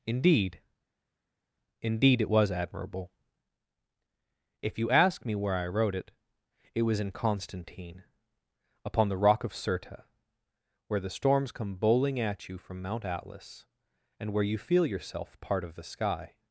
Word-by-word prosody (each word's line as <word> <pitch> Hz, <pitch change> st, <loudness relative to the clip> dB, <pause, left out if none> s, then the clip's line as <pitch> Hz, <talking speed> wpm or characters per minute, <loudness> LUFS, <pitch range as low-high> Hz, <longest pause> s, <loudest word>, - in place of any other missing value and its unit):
Indeed, 115 Hz, -, +3 dB, 1.2 s
indeed 115 Hz, +3 st, +5 dB
it 110 Hz, -, 0 dB
was 110 Hz, -2 st, +5 dB
admirable! 90 Hz, +1 st, -6 dB, 1.5 s
If 110 Hz, -, -4 dB
you 115 Hz, 0 st, 0 dB
ask 180 Hz, -7 st, +5 dB
me 110 Hz, -, -1 dB
where 100 Hz, -1 st, -1 dB
I 90 Hz, -1 st, -1 dB
wrote 105 Hz, +2 st, 0 dB
it, 95 Hz, -, -7 dB, 0.6 s
it 115 Hz, -, +1 dB
was 110 Hz, -2 st, +2 dB
in 100 Hz, -2 st, -3 dB
Constantine, 95 Hz, -3 st, -5 dB, 0.8 s
upon 110 Hz, -2 st, +1 dB
the 95 Hz, -, -2 dB
Rock 105 Hz, +2 st, +5 dB
of -, -, -4 dB
Cirta, -, -, -5 dB, 0.8 s
where 105 Hz, -, 0 dB
the 95 Hz, 0 st, -6 dB
storms 135 Hz, +2 st, +2 dB
come 100 Hz, -5 st, -6 dB
bowling 125 Hz, +7 st, +3 dB
at 105 Hz, -4 st, -3 dB
you 95 Hz, -, -9 dB
from 95 Hz, 0 st, -12 dB
Mount 105 Hz, +5 st, -5 dB
Atlas 90 Hz, -2 st, -8 dB, 0.5 s
and 105 Hz, 0 st, -5 dB
where 105 Hz, 0 st, +2 dB
you 105 Hz, +2 st, 0 dB
feel 175 Hz, -, +3 dB
yourself 95 Hz, -, -7 dB
part 95 Hz, -2 st, -2 dB
of 85 Hz, -2 st, -11 dB
the 85 Hz, -, -13 dB
sky. -, -, -4 dB
105 Hz, 150 wpm, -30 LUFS, 95-115 Hz, 1.5 s, indeed